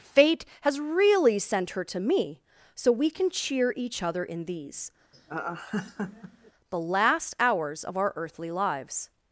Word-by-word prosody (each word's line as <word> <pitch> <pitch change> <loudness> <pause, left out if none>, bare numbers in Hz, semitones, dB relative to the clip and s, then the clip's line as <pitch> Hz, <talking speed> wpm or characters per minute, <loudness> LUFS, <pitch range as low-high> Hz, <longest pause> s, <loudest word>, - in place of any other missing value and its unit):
Fate 300 +4 +6 0.2
has 285 0 +1
really 325 - +5
sent 195 -3 -1
her 185 - -4
to 180 +2 -6
me 335 - 0 0.3
so 245 - +4
we 280 +7 +2
can 370 +4 0
cheer 255 -7 0
each 245 -3 -5
other 175 +1 -2
in 170 -1 -8
these, 160 -5 -8 1.8
the 180 - -3
last 195 - +2
hours 160 -11 +2
of 190 - -8
our 200 +1 +1
earthly 165 +1 -8
lives. 170 -8 -3
205 Hz, 140 wpm, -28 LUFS, 175-285 Hz, 1.8 s, Fate